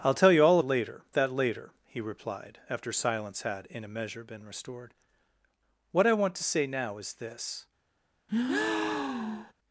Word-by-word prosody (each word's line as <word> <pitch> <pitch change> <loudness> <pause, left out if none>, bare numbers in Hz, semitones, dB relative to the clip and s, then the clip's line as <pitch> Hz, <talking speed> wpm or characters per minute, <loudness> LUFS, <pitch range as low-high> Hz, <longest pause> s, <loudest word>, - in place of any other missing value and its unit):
"I'll 135 0 +4
tell 190 0 +9
you 155 -4 +8
all 175 +3 +9
later 130 -4 -2
that 135 -2 +3
later," 130 -4 -2 0.2
he - - -8
replied, - - -9
after - - -6
silence 105 -4 -1
had 95 -2 -5
in 115 - -11
a - - -12
measure 110 +1 -8
been 110 -2 -15
restored. 120 +4 -12 1.0
"What 185 +3 +5
I 230 - +7
want 200 -4 +1
to 175 - -5
say 155 -4 +2
now 130 -6 -5
is 100 - -8
this. 115 0 -8
120 Hz, 155 wpm, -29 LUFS, 110-145 Hz, 1.0 s, tell